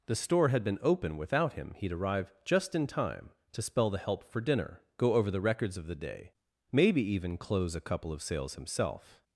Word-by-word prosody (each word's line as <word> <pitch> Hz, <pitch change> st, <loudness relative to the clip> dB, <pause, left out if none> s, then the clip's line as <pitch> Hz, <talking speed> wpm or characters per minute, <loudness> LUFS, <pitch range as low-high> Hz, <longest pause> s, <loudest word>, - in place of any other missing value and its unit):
The 115 Hz, -, 0 dB
store 170 Hz, +6 st, +4 dB
had 130 Hz, -3 st, +2 dB
been 100 Hz, -2 st, -1 dB
open 160 Hz, -, +2 dB
without 75 Hz, 0 st, +1 dB
him; -, -, -10 dB
he'd 95 Hz, -, -5 dB
arrive 95 Hz, +2 st, -2 dB
just 190 Hz, +1 st, +2 dB
in 155 Hz, -4 st, +1 dB
time -, -, -4 dB, 0.2 s
to -, -, -6 dB
spell 110 Hz, -3 st, +2 dB
the 100 Hz, -, -3 dB
help -, -, -3 dB
for -, -, -5 dB
dinner, -, -, 0 dB, 0.2 s
go 120 Hz, -1 st, +4 dB
over 110 Hz, -4 st, +4 dB
the 100 Hz, -1 st, -1 dB
records 110 Hz, -2 st, 0 dB
of 85 Hz, -, -9 dB
the 85 Hz, +2 st, -7 dB
day, 70 Hz, -, -10 dB, 0.4 s
maybe 185 Hz, -, +6 dB
even 95 Hz, -4 st, -2 dB
close 90 Hz, -5 st, -1 dB
a 85 Hz, -, -5 dB
couple 80 Hz, -, -4 dB
of 75 Hz, -, -8 dB
sales 65 Hz, -, -4 dB
himself. -, -, -4 dB
100 Hz, 210 wpm, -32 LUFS, 90-125 Hz, 0.4 s, maybe